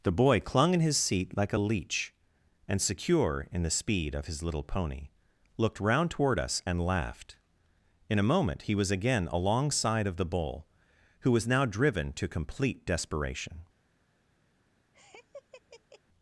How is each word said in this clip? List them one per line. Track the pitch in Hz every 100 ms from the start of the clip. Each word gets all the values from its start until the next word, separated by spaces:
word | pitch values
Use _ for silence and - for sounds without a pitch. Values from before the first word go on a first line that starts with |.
The | 101
boy | 87 131 113
clung | - 131 165
in | 180
his | 160 139
seat | - 92 92 -
like | 101
a | 104
leech, | 104 110 - - - _ _ _ _ _ -
and | 98
secure | - 95 - 170 95 71 67
in | 87
the | 82
speed | - - 98 76
of | 69 76
his | 73
little | 82 73
pony, | 73 98 80 67 71 _ _ _ _ -
looked | 110 -
round | 101 127 170
toward | - 143 98
us | 64 - -
and | 87
laughed. | 87 92 60 - - - _ _ _ _ _ _ _
In | 104
a | 104
moment | 180 123 67
he | - 101
was | 95
again | 98 117 123 85
alongside | 87 95 117 147 - 117 110 101
of | 85
the | 85
bull, | 90 76 67 - _ _ _ _ _
who | 135
was | 117 113
now | 127 135
driven | 101 147 95 71
to | - 95
complete | 90 76 - 135 - -
desperation. | 85 - 80 69 - - 80 - _ _ _ _ _ _ _ _ _ _ _ _ _ - 453 _ 554 _ 508 _ 453 _ 427 _ _